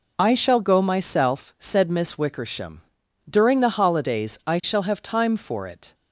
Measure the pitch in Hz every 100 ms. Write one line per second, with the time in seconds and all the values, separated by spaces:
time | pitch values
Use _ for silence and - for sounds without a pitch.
0 | _ - 202 247 - 247 196 190 190 185
1 | - 165 131 139 - _ - 202 175 170
2 | 170 - 147 135 117 - 87 80 _ _
3 | _ _ - 208 226 269 247 214 185 165
4 | 131 113 110 - - 175 - 214 185 202
5 | - 226 226 220 - 110 95 87 - _
6 | _